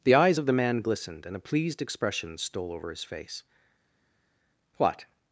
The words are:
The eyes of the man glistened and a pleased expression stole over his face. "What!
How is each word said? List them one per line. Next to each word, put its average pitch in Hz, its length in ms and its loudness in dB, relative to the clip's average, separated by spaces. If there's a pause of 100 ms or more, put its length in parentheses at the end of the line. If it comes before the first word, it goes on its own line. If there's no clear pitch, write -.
The 127 120 8
eyes 170 240 6
of 156 80 -2
the 135 80 4
man 123 260 2
glistened 98 460 -4
and 92 100 -10
a 92 60 -10
pleased 156 400 -2
expression 95 560 -6
stole 90 340 -6
over 85 180 -8
his 78 140 -10
face. - 400 -12 (1300)
"What! - 300 0 (240)